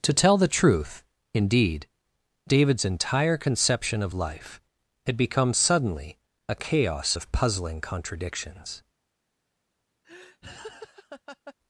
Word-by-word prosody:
To 150 - +3
tell 180 +7 +6
the 190 -3 +4
truth, 75 - +2 0.3
indeed, 100 -7 +1 0.6
David's 140 -6 +3
entire 135 - 0
conception 125 -5 0
of 95 -2 -6
life 80 -4 -9 0.4
had 130 -3 -3
become 125 0 +1
suddenly 110 - +1 0.3
a - - -4
chaos - - -1
of - - -10
puzzling 90 -9 -2
contradictions. 90 0 -9
115 Hz, 90 wpm, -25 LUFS, 90-135 Hz, 0.6 s, tell